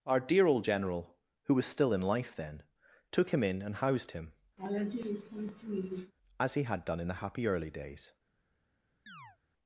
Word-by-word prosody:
Our 130 -1 +4
dear 170 +10 +6
old 130 - +4
General, 90 -4 -1 0.3
who 140 - +5
was 125 0 +5
still 140 -5 +5
in 95 - +2
life 120 +6 0
then, 75 -1 -9 0.5
took 180 +1 +3
him 170 - +3
in 95 0 0
and 105 0 -6
housed 130 -2 +1
him, 80 -2 -11 2.1
as 130 +1 +4
he 145 - +2
had 100 -9 -3
done 80 - -3
in 85 - -4
the 90 - -3
happy 100 +4 -5
early 85 -6 0
days. 70 -1 -8
100 Hz, 155 wpm, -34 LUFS, 85-130 Hz, 2.1 s, dear